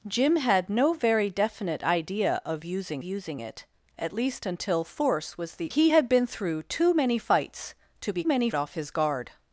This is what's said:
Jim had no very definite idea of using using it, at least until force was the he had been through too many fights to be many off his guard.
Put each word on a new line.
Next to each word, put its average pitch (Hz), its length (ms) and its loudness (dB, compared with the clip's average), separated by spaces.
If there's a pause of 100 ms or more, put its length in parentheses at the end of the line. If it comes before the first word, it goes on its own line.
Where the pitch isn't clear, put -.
Jim 277 300 4
had 208 300 2
no 254 260 2
very 226 360 2
definite 196 540 -2
idea 170 600 0
of 156 220 -6
using 175 380 -6
using 180 360 -8
it, 113 260 -12 (320)
at - 160 -6
least 247 320 -4
until 175 380 -2
force 214 520 -2
was 170 200 -8
the 165 160 -6
he 311 200 4
had 302 180 4
been 247 200 4
through 160 380 -4
too 349 280 2
many 254 260 2
fights - 560 0 (280)
to 208 100 -2
be 175 120 -2
many 254 300 2
off 147 200 -2
his 151 160 -6
guard. 147 400 -2 (240)